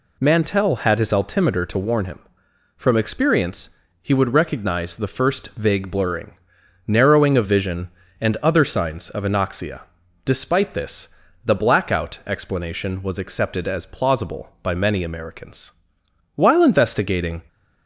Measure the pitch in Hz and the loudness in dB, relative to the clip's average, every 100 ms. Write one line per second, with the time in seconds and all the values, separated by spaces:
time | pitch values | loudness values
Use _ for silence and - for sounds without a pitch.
0 | _ _ 135 165 156 202 202 123 113 107 | _ _ 2 2 2 0 0 0 2 2
1 | 110 101 101 - 165 90 87 98 101 117 | 2 0 0 0 0 0 -4 -4 -2 -2
2 | 90 76 _ _ _ _ _ _ 131 113 | -4 -10 _ _ _ _ _ _ 2 2
3 | 107 - 285 180 87 - - _ _ _ | 0 -2 0 2 0 -6 -10 _ _ _
4 | - 135 127 135 170 131 98 87 87 - | 0 2 4 2 0 -2 -2 -2 -4 -6
5 | 101 - 131 - - - 107 101 95 98 | -8 0 -2 -2 -12 -2 0 0 -2 -2
6 | 92 85 80 - _ _ _ _ - 107 | -2 -4 -8 -20 _ _ _ _ 0 4
7 | 135 151 143 135 98 101 92 85 92 _ | 6 6 6 4 4 2 2 -6 -8 _
8 | _ _ 113 107 151 160 143 104 82 80 | _ _ -2 2 2 2 2 0 -4 -6
9 | - 104 101 101 95 - 78 64 - _ | -8 -4 -2 0 -2 -4 -10 -12 -18 _
10 | _ _ - 131 - 180 202 - - - | _ _ -2 -2 0 0 0 -4 -8 -10
11 | - _ _ _ 113 101 107 156 - 92 | -14 _ _ _ -2 0 4 2 2 -4
12 | 76 - - 98 - 92 85 85 98 92 | -4 -10 -8 -8 -6 -6 -6 -6 -6 -4
13 | 98 95 92 - 107 95 87 92 - - | -4 -6 -6 -4 -2 -2 -4 -6 -8 -2
14 | 131 127 95 73 - _ 95 90 104 101 | 0 0 -2 -10 -14 _ -4 0 0 0
15 | 85 82 82 - - - - _ _ _ | -4 -8 -12 -14 -16 -14 -14 _ _ _
16 | _ _ _ - 190 330 330 151 120 - | _ _ _ 2 4 6 6 6 2 0
17 | 101 90 85 85 - _ _ _ | 0 -2 -2 -6 -12 _ _ _